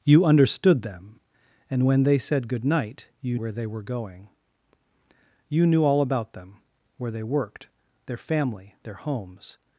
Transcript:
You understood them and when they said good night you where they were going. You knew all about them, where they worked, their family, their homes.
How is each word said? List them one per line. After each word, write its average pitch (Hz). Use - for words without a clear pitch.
You 151
understood 151
them 101
and 127
when 135
they 143
said 131
good 117
night 135
you 123
where 113
they 113
were 110
going. 101
You 165
knew 160
all 143
about 123
them, 92
where 123
they 110
worked, 113
their 123
family, 113
their 107
homes. 95